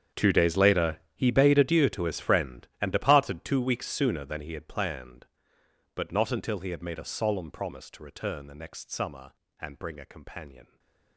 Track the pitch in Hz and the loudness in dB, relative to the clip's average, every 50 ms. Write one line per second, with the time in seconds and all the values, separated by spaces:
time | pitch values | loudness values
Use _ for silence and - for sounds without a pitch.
0 | _ _ _ - - 101 90 95 85 85 80 95 98 101 98 90 85 80 80 - | _ _ _ 0 2 4 6 6 4 4 4 6 6 6 6 4 2 0 -2 -6
1 | _ _ _ _ 131 123 110 135 139 147 147 143 135 - 165 165 147 113 - - | _ _ _ _ 0 2 4 6 6 6 6 6 4 4 4 2 2 2 0 0
2 | 87 82 78 - - - 104 90 76 65 64 62 - _ _ _ 101 95 87 101 | -2 -2 -2 -4 0 2 2 2 2 -2 -8 -16 -20 _ _ _ -4 0 0 0
3 | - - 147 143 - - 95 82 _ - 139 135 123 127 123 - - - - - | 4 6 6 6 6 2 -8 -8 _ -2 -2 0 0 0 -2 -2 -4 -10 -2 0
4 | 143 123 90 76 71 71 76 78 73 80 80 76 - - - 107 101 87 76 65 | 0 0 0 -2 -4 -6 -6 -8 -6 -8 -8 -10 -10 -8 -4 -4 -2 -2 -4 -6
5 | 64 62 62 60 - _ _ _ _ _ _ _ _ _ _ _ _ _ _ - | -10 -14 -18 -20 -20 _ _ _ _ _ _ _ _ _ _ _ _ _ _ -6
6 | 87 - 82 101 110 - 131 110 - - 107 92 87 92 87 78 87 87 82 80 | -6 0 2 2 2 2 0 -4 -2 -4 -6 -4 -4 -6 -6 -4 -6 -6 -6 -6
7 | - - - - 113 107 104 98 85 78 - - 101 87 71 67 - - - - | -8 -10 -6 -2 -2 0 0 -2 -6 -8 -8 -8 -8 -8 -8 -12 -16 -18 -18 -16
8 | 76 73 _ - - 104 87 73 71 71 71 73 80 - - - - _ - - | -16 -16 _ -6 -6 -6 -6 -6 -10 -14 -12 -12 -14 -12 -14 -16 -14 _ -6 -6
9 | 110 85 71 67 67 69 _ _ _ _ _ _ - 76 71 _ - 82 78 73 | -6 -6 -6 -14 -18 -20 _ _ _ _ _ _ -12 -12 -10 _ -10 -10 -10 -10
10 | 69 _ - 78 71 - - 87 80 71 67 64 58 _ _ _ _ _ _ _ | -16 _ -18 -18 -16 -14 -14 -14 -14 -14 -18 -20 -20 _ _ _ _ _ _ _
11 | _ _ _ | _ _ _